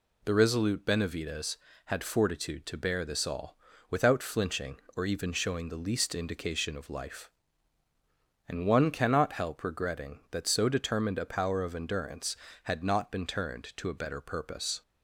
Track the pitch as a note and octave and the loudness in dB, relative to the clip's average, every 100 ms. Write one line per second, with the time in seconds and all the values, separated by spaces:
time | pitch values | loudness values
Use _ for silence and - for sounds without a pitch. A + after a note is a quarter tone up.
0 | _ _ - G#2 A2+ A#2+ G#2+ G2 - G#2 | _ _ 2 6 6 6 2 2 2 2
1 | F#2+ E2 D2+ D2+ - - - - - F#2+ | 2 -2 -6 -6 -6 -8 -14 -20 -4 -4
2 | - A#2 G#2 - - D#2+ - E2 F#2 F2+ | 0 2 2 2 -6 -8 -8 -4 -2 -2
3 | D#2 D2 - C#2+ - _ - - _ F#2 | -2 -2 -2 -4 -8 _ -20 -20 _ 4
4 | A#2+ C3 - A2+ F#2 - C#2 C#2 - - | 6 6 2 0 0 0 -4 -10 -8 -2
5 | F#2+ G2 F2+ E2+ G2+ F2 E2 E2 F2 A#2+ | 0 0 0 0 0 -2 -4 -4 0 2
6 | - F2 E2 E2 F2 D#2 - C#2+ - C#2 | 0 0 -4 -4 -2 -2 -4 -6 -6 -8
7 | C2+ - - _ _ _ _ _ _ _ | -6 -12 -16 _ _ _ _ _ _ _
8 | _ _ _ _ - E2+ F2+ A#2 D#3 - | _ _ _ _ -8 -2 4 6 4 2
9 | A#2+ C3+ D3 - F2 D#2 F#2 D#2+ F2+ D#2+ | 2 4 2 0 -4 -2 -6 -2 -4 -4
10 | C#2 C#2+ _ E2+ - - A2+ C3 - A2 | -8 -12 _ -4 0 4 4 2 0 0
11 | G#2+ F2+ E2+ - F#2+ F#2+ F2+ E2+ E2 G2+ | 2 0 -2 0 2 0 0 -4 -4 -4
12 | D2 - - - - - - E2+ F#2 G2+ | -4 -6 -6 -6 -12 -10 -4 -2 2 2
13 | - G2 F2 - E2 B1 - - F#2 C#2+ | 2 -4 -2 -2 -4 -6 -10 -6 -6 -4
14 | D#2 C#2+ - E2+ - - - - _ _ | -6 -6 -6 -8 -6 -6 -6 -6 _ _